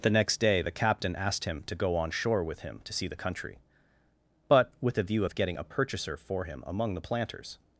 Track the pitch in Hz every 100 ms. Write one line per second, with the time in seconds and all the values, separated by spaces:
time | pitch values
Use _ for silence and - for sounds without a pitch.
0 | 113 107 104 - 110 95 80 - 110 104
1 | 92 87 98 - - 76 - 85 98 85
2 | 82 - 117 107 80 76 78 52 - -
3 | 90 - 92 90 - - _ _ _ _
4 | _ _ _ _ _ 135 123 _ 123 113
5 | 95 110 92 - 92 82 - - 131 -
6 | - 73 - 95 85 69 - 95 113 90
7 | - 120 110 - - - _